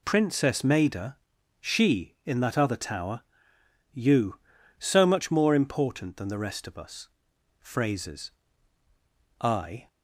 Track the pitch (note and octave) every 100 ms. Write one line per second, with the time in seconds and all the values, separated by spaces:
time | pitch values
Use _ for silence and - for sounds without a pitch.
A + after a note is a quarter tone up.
0 | - G#3 G#3 - C#3 - C3 D3+ D3+ F#2
1 | G#2+ - _ _ _ _ - - A3 G#2
2 | E2 _ - B2 B2 D3+ C#3 A2+ - G2
3 | F2+ A#2+ _ _ _ _ _ _ _ C3
4 | B2 C#3 G2+ - _ _ _ _ - F#3+
5 | F#3 F#3 - D#3+ D3+ D3 C#3 D3+ C3+ -
6 | F#2 - G2 G2+ G#2 - - E2+ D#2+ -
7 | - _ _ _ _ _ - - A2+ G2
8 | F2 C#2+ - _ _ _ _ _ _ _
9 | _ _ _ _ A#2+ G#2+ E2 G#2 - _